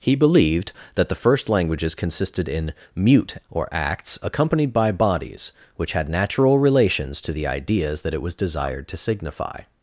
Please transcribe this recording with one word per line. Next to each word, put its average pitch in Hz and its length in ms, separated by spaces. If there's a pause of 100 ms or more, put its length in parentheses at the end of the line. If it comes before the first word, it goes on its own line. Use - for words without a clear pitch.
He 131 140
believed 135 560 (240)
that 90 140
the - 120
first 131 260
languages 82 480
consisted 92 540
in 78 240 (220)
mute 113 420 (120)
or 80 220
acts - 500
accompanied 151 500
by 113 200
bodies 90 600 (260)
which 82 160
had 78 140
natural 117 520
relations 123 640
to 85 100
the 76 140
ideas 73 560
that 80 100
it 76 80
was 85 140
desired 71 520
to 92 100
signify. - 640 (220)